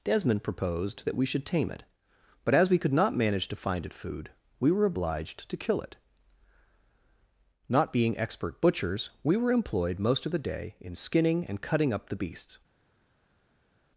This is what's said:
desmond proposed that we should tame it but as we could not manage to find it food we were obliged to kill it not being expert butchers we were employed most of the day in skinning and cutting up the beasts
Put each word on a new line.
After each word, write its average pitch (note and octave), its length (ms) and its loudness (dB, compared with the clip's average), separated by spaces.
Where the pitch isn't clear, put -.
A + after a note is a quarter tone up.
desmond E3+ 400 2
proposed F#2 640 -4
that - 100 -2
we B2+ 100 2
should C#3 200 -4
tame D3 260 0
it - 120 -12
but A#2 120 2
as F3+ 140 6
we F3+ 100 4
could C#3+ 140 2
not F3+ 220 2
manage G#2 340 2
to G#2 60 -4
find F2+ 300 -4
it F2+ 80 -10
food - 380 -10
we C3+ 120 4
were G#3 140 2
obliged E2+ 640 -4
to - 80 -4
kill - 240 0
it - 140 -14
not C3 240 2
being A#2 240 2
expert - 440 -4
butchers G#2+ 500 2
we E3 120 4
were A#3+ 160 0
employed F2+ 480 0
most A#2 260 2
of D#3+ 60 -2
the F3 60 -2
day F2 420 -6
in F2 160 -10
skinning E3 500 2
and G2+ 160 -6
cutting D3 320 0
up - 160 -6
the G#2+ 60 -2
beasts - 420 -8